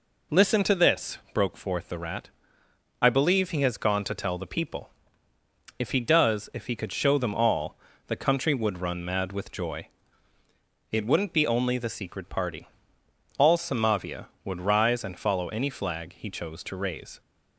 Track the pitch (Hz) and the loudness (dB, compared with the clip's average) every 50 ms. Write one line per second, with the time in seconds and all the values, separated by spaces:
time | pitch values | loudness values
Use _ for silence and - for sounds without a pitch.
0 | _ _ _ _ _ _ 147 175 202 - - 208 196 - 202 170 175 139 98 - | _ _ _ _ _ _ 4 4 6 6 4 2 2 2 4 4 4 4 4 2
1 | - - - - _ _ _ 113 101 92 - - - 98 90 87 - - 92 82 | -4 -12 -12 -14 _ _ _ 2 2 2 0 -6 -4 -2 -2 -2 -2 -4 -8 -6
2 | 82 82 90 107 - - _ _ _ _ _ _ _ _ _ _ _ _ _ _ | -6 -6 -6 -8 -10 -12 _ _ _ _ _ _ _ _ _ _ _ _ _ _
3 | 123 123 113 135 143 170 190 190 185 - - 143 139 127 110 - - 107 104 101 | 2 4 4 4 2 4 2 2 0 -2 -2 0 0 0 0 2 0 2 2 2
4 | 101 - 104 - - 95 90 87 92 - - - 165 - - 76 - - _ _ | 0 -4 -6 -4 -2 -4 -2 -4 -6 -6 -4 -4 -4 -4 -6 -10 -10 -10 _ _
5 | _ _ _ _ _ _ _ _ _ _ _ _ _ - _ _ 127 - - 131 | _ _ _ _ _ _ _ _ _ _ _ _ _ -20 _ _ -6 -2 -2 -2
6 | 120 - 156 170 147 117 110 104 - - - 120 - - 120 - 123 104 - - | 4 4 6 6 6 4 2 0 -4 -8 -10 -8 -6 -6 -4 -4 -4 -6 -4 0
7 | - 139 143 143 123 110 104 - 117 113 92 78 76 - - _ - - - _ | 2 2 2 2 0 0 0 2 2 2 2 0 -2 -6 -8 _ -20 -20 -20 _
8 | _ - 117 - - - 135 131 - 160 147 123 110 107 95 87 90 87 87 87 | _ -6 -6 -2 0 0 0 2 2 0 0 2 0 -2 0 0 -2 -2 -2 -2
9 | 87 90 92 95 92 92 98 98 95 - - - 90 82 73 80 80 _ _ _ | -4 -2 0 -2 -2 -2 -4 -6 -6 -6 -6 -6 -4 -4 -4 -8 -10 _ _ _
10 | _ _ _ _ _ _ _ _ _ _ _ _ _ _ _ _ _ _ - 110 | _ _ _ _ _ _ _ _ _ _ _ _ _ _ _ _ _ _ -2 -2
11 | 104 110 139 175 208 185 - 160 147 - 117 123 127 123 123 123 117 113 - - | 2 2 2 2 2 0 0 0 2 2 2 0 0 0 -2 -2 -4 -6 -6 -6
12 | 98 87 - 98 90 _ - 95 92 87 82 76 - - _ _ _ _ _ _ | -10 -8 -8 -10 -8 _ -4 -2 -2 -2 -4 -8 -14 -16 _ _ _ _ _ _
13 | _ _ _ _ _ _ _ - 139 156 170 165 - - 139 117 110 110 107 95 | _ _ _ _ _ _ _ 2 4 4 4 2 0 -2 0 2 4 2 2 2
14 | - 82 69 71 110 - _ _ _ 95 92 87 90 101 104 107 110 117 120 120 | -2 -6 -8 -10 -12 -14 _ _ _ -6 -6 -2 2 2 4 4 4 2 0 -2
15 | - 98 92 - - 107 98 90 90 - 104 110 131 143 - - 101 90 80 82 | -4 -8 -10 -4 -2 0 0 0 -2 -4 -2 -4 -4 -4 -4 -4 -4 -4 -4 -6
16 | 82 87 - - - 107 - - 87 80 80 - - - 95 92 98 95 80 67 | -8 -12 -14 -10 -10 -10 -8 -6 -8 -8 -8 -10 -10 -10 -6 -4 -4 -4 -4 -6
17 | - - - - _ _ _ _ _ _ _ | -12 -14 -18 -20 _ _ _ _ _ _ _